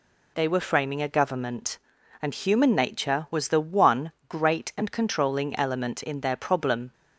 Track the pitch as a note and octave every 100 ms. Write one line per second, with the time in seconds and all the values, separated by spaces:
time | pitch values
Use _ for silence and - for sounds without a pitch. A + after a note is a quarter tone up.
0 | _ _ _ - D#3+ F3+ - D#3 C3+ C#3+
1 | D3 D3 C#3 B2+ B2 A#2+ - - _ _
2 | _ - D3 - F#3+ G#3+ C#4 E3+ B2+ -
3 | - C#3 D#3+ D#3+ - D#3+ D#3 G3 D#3+ A#2+
4 | D#3+ _ _ D#3+ D#3 D#3+ - - G#3+ -
5 | A3+ - C#3 C#3 C#3+ - C3+ B2+ B2 B2
6 | - C#3+ C3 B2+ - F3+ D3 A#2+ B2+ _
7 | _